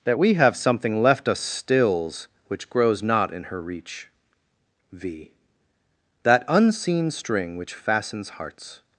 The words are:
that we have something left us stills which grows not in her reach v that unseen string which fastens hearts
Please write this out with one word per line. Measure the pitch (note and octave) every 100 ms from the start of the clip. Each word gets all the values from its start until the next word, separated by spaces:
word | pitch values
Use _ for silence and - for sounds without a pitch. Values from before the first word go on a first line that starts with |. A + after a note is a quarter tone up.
that | - A#2+
we | G3+
have | F#3 C3 -
something | C3 A#2+ A#2 G#2+
left | B2 C3+ -
us | G2+
stills | - - - C3 A#2 F2 E2 - - _ _
which | G2 -
grows | B2 A#2 G2+
not | G#2+ A2+ F#2
in | E2+
her | - F#2
reach | E2+ F2 - - - _ _ _ _ _ _ _ _
v | F2+ F#2 D#2+ D#2 _ _ _ _ _ _ _ _ _
that | A#2 A#2+ -
unseen | F3 A3+ G#3+ - E3+ D#3+
string | - - G#2 F2 F2
which | F2+
fastens | - - G#2+ - G#2+ G2
hearts | - D#2 - - - _